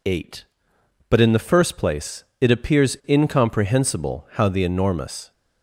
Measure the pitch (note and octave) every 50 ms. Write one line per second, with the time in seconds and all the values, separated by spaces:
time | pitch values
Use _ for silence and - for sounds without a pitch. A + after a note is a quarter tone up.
0 | _ G2 F#2 F2 - _ - - - _ _ _ _ _ _ _ _ _ _ _
1 | _ _ - A2+ A#2 A2+ A2+ A2 - - F3 F3 F3 - - - - F2+ D2+ D2
2 | - - - - _ _ _ _ C3+ A#2+ A#2+ A2+ - - D3+ C#3+ C#3 B2 - -
3 | _ - C#3+ C#3+ D3+ D3 - C#3+ A#2+ A2+ - A2+ G#2 F#2 B2 C3 C3+ - - F#2
4 | C#2+ C2+ B1+ D2 - _ - - A2 G2+ F#2 G2 F#2 F2 F2+ F#2 F#2+ G2 F2+ D#2
5 | C2 - - - - _ _ _ _ _ _ _